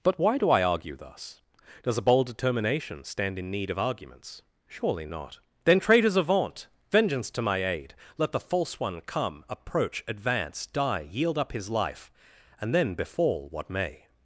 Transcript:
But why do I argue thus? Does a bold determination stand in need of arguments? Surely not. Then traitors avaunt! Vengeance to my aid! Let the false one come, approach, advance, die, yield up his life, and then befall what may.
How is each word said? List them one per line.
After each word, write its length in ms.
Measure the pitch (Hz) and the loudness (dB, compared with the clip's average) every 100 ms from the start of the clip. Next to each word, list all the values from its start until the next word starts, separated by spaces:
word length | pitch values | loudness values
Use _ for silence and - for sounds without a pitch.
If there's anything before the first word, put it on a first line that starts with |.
But 140 | 185 - | 2 2
why 200 | 196 269 | 2 2
do 120 | 190 | 4
I 140 | 110 | 6
argue 320 | 90 85 80 | 4 0 -4
thus? 460 | 67 69 - - - _ _ - - | -12 -14 -16 -18 -18 _ _ -20 -6
Does 140 | 127 113 | -2 2
a 40 | |
bold 260 | 95 127 123 | 4 4 4
determination 760 | 117 127 120 107 151 - 73 | -2 0 0 0 -2 -6 -12
stand 340 | - - 98 95 | -10 -4 -4 -4
in 140 | 92 | -6
need 180 | 101 95 | -4 -4
of 100 | 92 | -2
arguments? 640 | 117 110 71 64 - - _ _ _ | -2 -4 -12 -18 -18 -20 _ _ _
Surely 380 | - 214 90 | -4 -2 -2
not. 340 | 78 80 69 - _ _ | -4 -8 -10 -14 _ _
Then 140 | - 190 | 4 4
traitors 360 | - 233 220 | 6 6 6
avaunt! 520 | 185 160 190 104 - - _ _ | 2 2 2 0 -6 -20 _ _
Vengeance 400 | 208 220 135 110 | 2 4 0 -2
to 100 | - | -2
my 220 | 113 95 | 0 2
aid! 300 | 92 85 67 - - - | 0 -2 -6 -20 -20 -4
Let 140 | 156 | -2
the 80 | 123 | -2
false 400 | - 180 165 - | -2 -2 -2 -4
one 220 | 110 85 | -6 -6
come, 440 | - 160 110 76 - | -6 -2 -2 -4 -12
approach, 560 | - - 170 104 - - | -12 -4 0 0 -2 -8
advance, 580 | 104 113 120 78 - | -4 -2 0 -2 -6
die, 420 | - 143 139 95 76 | -6 -2 0 -2 -4
yield 280 | 101 165 151 | -2 0 0
up 140 | - | 0
his 180 | 120 98 | -4 -2
life, 420 | 110 87 - - _ - - - - | 0 0 -4 -18 _ -20 -20 -20 -8
and 140 | 110 | 0
then 220 | 165 135 | 2 0
befall 520 | 87 - - 165 85 71 | -2 -4 0 0 0 -6
what 180 | 78 - | -10 -4
may. 380 | 95 85 - _ _ | -2 -4 -6 _ _